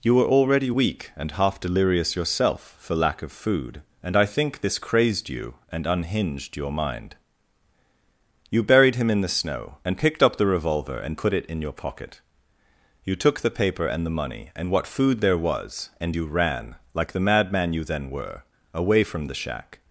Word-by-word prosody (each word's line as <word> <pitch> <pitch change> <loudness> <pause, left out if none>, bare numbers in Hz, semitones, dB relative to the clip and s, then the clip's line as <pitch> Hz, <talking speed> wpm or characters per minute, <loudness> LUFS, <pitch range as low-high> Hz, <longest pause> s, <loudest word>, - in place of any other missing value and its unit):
You 120 +1 +5
were 125 - +6
already 135 -1 +4
weak 125 +1 0
and 75 +1 -6
half 95 +3 +1
delirious 90 -2 +1
yourself 85 -2 0
for - - -5
lack 80 -2 +1
of - - -10
food, - - -4 0.2
and 90 0 -5
I 105 0 +7
think 145 +7 -2
this 100 - 0
crazed 115 -3 +1
you - - -8 0.2
and 80 0 -5
unhinged 85 -5 -2
your 70 -1 -5
mind. 75 -3 -5 1.3
You 115 +2 +2
buried 130 +3 +8
him 120 -2 +1
in 105 -2 +2
the 90 - -2
snow, - - -3
and 90 0 -1
picked 155 0 +2
up - - +6
the 105 - +3
revolver 80 -5 -1
and 80 - -7
put - - 0
it - - 0
in 80 0 -6
your 75 -2 -6
pocket. - - -11 0.8
You 95 0 -2
took 150 -1 +3
the 115 - +1
paper 95 -2 -1
and 85 +1 -3
the 80 0 -3
money 70 -4 -6
and 90 +3 -5
what 95 - +1
food 135 -3 +1
there 95 -4 +4
was, 85 0 -4
and 85 0 -4
you 85 -1 -3
ran, 85 +1 -1 0.2
like - - -3
the 95 - -2
madman 95 -3 +3
you 80 0 -3
then 75 -4 -6
were, 70 +1 -9 0.3
away 105 +6 +4
from 80 -6 -6
the 70 -1 -8
shack. - - -8
90 Hz, 195 wpm, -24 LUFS, 80-110 Hz, 1.3 s, buried